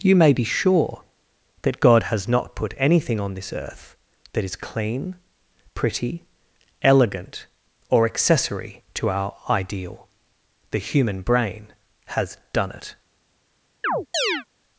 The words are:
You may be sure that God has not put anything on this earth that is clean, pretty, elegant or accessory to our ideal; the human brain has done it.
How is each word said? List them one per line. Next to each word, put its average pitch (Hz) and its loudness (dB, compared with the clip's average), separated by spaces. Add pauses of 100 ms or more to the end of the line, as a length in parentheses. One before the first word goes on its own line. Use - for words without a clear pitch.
You 190 6
may 160 8
be 123 0
sure - 0 (580)
that - -2
God 117 6
has 98 -4
not 123 -2
put - -6
anything 139 2
on 98 -4
this - -10
earth - -10 (380)
that 107 -2
is 95 -6
clean, 123 -6 (600)
pretty, 123 -4 (560)
elegant 120 2 (440)
or 113 4
accessory 104 -2 (140)
to 113 -2
our 98 -4 (140)
ideal; 95 -4 (640)
the 110 -2
human 107 0
brain 107 -2 (360)
has - -4 (160)
done 98 -2
it. - -16 (1800)